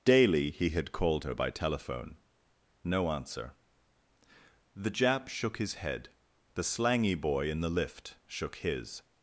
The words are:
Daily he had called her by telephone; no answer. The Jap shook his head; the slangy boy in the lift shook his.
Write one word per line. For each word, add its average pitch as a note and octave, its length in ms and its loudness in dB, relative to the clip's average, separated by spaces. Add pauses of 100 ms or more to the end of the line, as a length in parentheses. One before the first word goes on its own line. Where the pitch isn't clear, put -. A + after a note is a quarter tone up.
Daily G#2 480 8
he F2 180 2
had D#2+ 220 -2
called D#2 340 0
her C2 120 -4
by B1+ 160 -2
telephone; C2+ 640 -6 (680)
no F2 260 0
answer. B1 420 -8 (1200)
The G2+ 160 -4
Jap B2+ 360 0
shook - 300 -4
his G#2 180 -2
head; B1+ 340 -6 (460)
the F2+ 80 -2
slangy A#2 520 2
boy D2 340 0
in D#2 120 -2
the E2 80 0
lift - 460 -4 (120)
shook - 300 -8
his. C2+ 460 -6 (200)